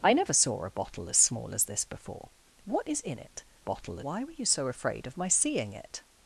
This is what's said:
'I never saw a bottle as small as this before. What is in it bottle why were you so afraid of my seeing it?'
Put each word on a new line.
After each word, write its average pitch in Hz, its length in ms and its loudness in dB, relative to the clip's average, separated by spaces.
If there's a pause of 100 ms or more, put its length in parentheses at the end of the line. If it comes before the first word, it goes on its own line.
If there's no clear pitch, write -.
'I 196 100 8
never 349 200 4
saw 104 320 4
a 98 60 -6
bottle - 380 -6
as 87 80 4
small - 360 4
as 107 120 2
this - 200 -4
before. - 440 -12 (360)
What 277 220 -2
is 302 140 -2
in 156 180 -6
it - 240 -16 (180)
bottle 92 400 -6
why 180 220 -4
were 320 120 -12
you 247 80 -6
so 139 220 2
afraid 120 400 -4
of 127 100 -10
my 180 120 -4
seeing 160 440 2
it?' - 300 -14 (240)